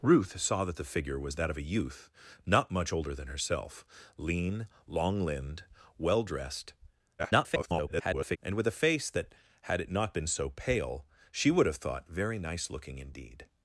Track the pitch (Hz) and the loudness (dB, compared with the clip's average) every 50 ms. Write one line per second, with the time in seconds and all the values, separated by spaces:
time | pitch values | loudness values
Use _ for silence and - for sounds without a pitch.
0 | - 127 175 143 95 - - - - - 113 95 95 92 80 - 85 - - 85 | 8 8 8 8 6 2 -4 -4 0 0 2 2 0 -2 -2 -6 -8 -2 -2 -2
1 | 73 69 67 69 71 69 71 78 82 78 76 78 73 76 95 110 73 64 - - | -2 -2 -4 -4 -4 -6 -2 -2 -2 -2 -2 -4 -4 -2 0 0 -2 -2 -6 -12
2 | - - _ - - - - - _ - 98 127 - - 95 92 87 - 90 82 | -20 -20 _ -20 -20 -20 -20 -10 _ 4 4 4 4 2 -2 -2 0 0 -2 -2
3 | 78 69 71 71 71 67 69 71 - - - 67 50 - - - - _ - - | -2 -4 -6 -8 -8 -8 -6 -6 -2 -2 -2 -2 -2 -8 -14 -18 -20 _ -20 -20
4 | - - _ - 76 85 85 87 87 90 101 110 113 - - - _ - - 82 | -20 -20 _ -6 -2 0 0 0 0 0 -2 -4 -8 -10 -14 -20 _ -6 -2 0
5 | 82 92 101 101 92 80 73 69 67 69 76 80 - _ - - - - _ - | 2 2 2 2 0 0 0 -2 -4 -8 -10 -10 -12 _ -20 -20 -20 -20 _ -2
6 | 78 82 101 113 113 90 78 65 67 67 - - - - - _ - - _ _ | 2 4 4 4 2 0 -4 -6 -6 -6 -10 -10 -12 -14 -20 _ -20 -20 _ _
7 | _ _ _ - - - - 131 - - - - - - 85 82 73 71 - - | _ _ _ -8 0 4 4 4 4 4 -2 -2 0 0 -2 -2 0 0 -2 0
8 | - - 92 - - - 90 - - 92 98 110 110 113 104 - - 160 165 147 | 0 2 0 0 0 -2 -2 -4 -2 -2 0 2 2 0 2 4 4 4 4 2
9 | - - - 90 - - - - _ _ _ _ - - 90 90 - - 90 98 | -2 -4 -4 -4 -6 -6 -14 -20 _ _ _ _ -4 -2 -2 -2 -2 0 0 0
10 | 110 104 - 87 78 80 - - 71 69 - - - 127 127 110 71 62 64 67 | 0 0 -2 -4 -2 -2 -2 -2 -2 -4 -4 -6 -2 0 0 0 0 -2 -6 -8
11 | - _ _ _ - _ - - - 139 170 180 139 85 76 - - 69 62 64 | -10 _ _ _ -20 _ -6 4 4 6 6 6 4 4 2 -2 -4 -6 -6 -6
12 | - - 80 92 101 110 113 104 85 80 87 85 - - - 73 - 73 67 65 | -8 -6 -4 -2 -2 -2 -2 -4 -4 -4 -4 -6 -6 -6 -8 -10 -10 -10 -12 -12
13 | 67 67 67 - 60 58 58 - - _ _ _ | -12 -12 -12 -14 -16 -16 -18 -20 -20 _ _ _